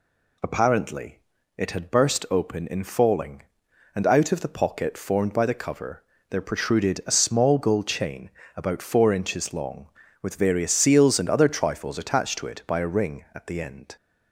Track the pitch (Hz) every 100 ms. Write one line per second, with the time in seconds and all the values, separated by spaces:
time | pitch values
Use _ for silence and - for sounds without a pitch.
0 | _ _ _ _ - - 120 117 71 71
1 | - - _ _ _ - 92 - 82 120
2 | 143 - - 95 85 85 85 95 92 -
3 | 120 92 71 69 - _ _ _ _ -
4 | 90 131 151 175 - - 85 - 80 -
5 | - 98 101 113 117 120 - 73 64 -
6 | _ _ _ 98 - 104 - 113 98 90
7 | - - - 117 127 143 113 107 101 -
8 | 87 67 67 - - - 92 87 - 120
9 | 110 98 92 90 - 85 67 67 71 _
10 | - _ 98 - 98 90 85 - 139 143
11 | 139 - 87 123 151 - 78 76 76 71
12 | - 139 - - 64 - - 85 87 98
13 | 92 71 - - - 85 78 67 62 -
14 | _ _ _